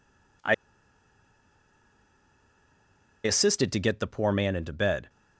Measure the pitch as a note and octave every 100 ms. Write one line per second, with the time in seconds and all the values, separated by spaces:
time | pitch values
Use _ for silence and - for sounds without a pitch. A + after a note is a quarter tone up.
0 | _ _ _ _ - F#3 _ _ _ _
1 | _ _ _ _ _ _ _ _ _ _
2 | _ _ _ _ _ _ _ _ _ _
3 | _ _ A2 - G3+ - A#2 G#2 A2 -
4 | G#2+ - G#2+ G2 G2 F#2 E2 D#2 G2+ D2
5 | A#1+ _ _